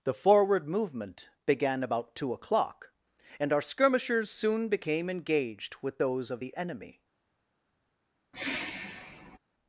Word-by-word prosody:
The 130 - -1
forward 195 +1 +5
movement 145 - -5 0.2
began 135 -2 +1
about 120 -2 -4
two - - -2
o'clock, - - -2 0.5
and 145 0 -2
our 145 - +4
skirmishers 240 - +3
soon 220 0 +3
became 170 -3 -1
engaged 150 - -2
with 135 0 -7
those 130 -2 -1
of 125 -1 -7
the 130 0 -10
enemy. 175 -1 -9
155 Hz, 110 wpm, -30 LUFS, 130-205 Hz, 0.5 s, forward